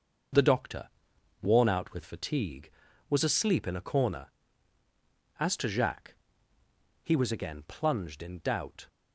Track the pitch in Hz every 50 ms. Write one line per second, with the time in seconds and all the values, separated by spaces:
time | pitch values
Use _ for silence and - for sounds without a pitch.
0 | _ _ _ _ _ _ - 139 135 143 127 - - - - 69 - - _ _
1 | _ _ _ _ _ _ _ _ - 98 110 120 120 110 95 90 90 - - -
2 | - - - - - - 156 143 107 80 67 67 - - _ _ _ _ _ _
3 | _ _ 143 139 - 151 - - - 214 196 120 - 90 87 90 - - - 139
4 | 131 107 85 67 67 - _ _ _ _ _ _ _ _ _ _ _ _ _ _
5 | _ _ _ _ _ _ _ - 151 185 - - - 117 95 113 120 85 - -
6 | _ - - _ _ _ _ _ _ _ _ _ _ _ _ _ _ _ _ _
7 | _ - 165 135 127 107 113 - - 80 76 76 76 - - - - 156 139 107
8 | 90 80 73 73 85 87 90 87 _ 131 120 87 76 67 _ - - _ _ _
9 | _ _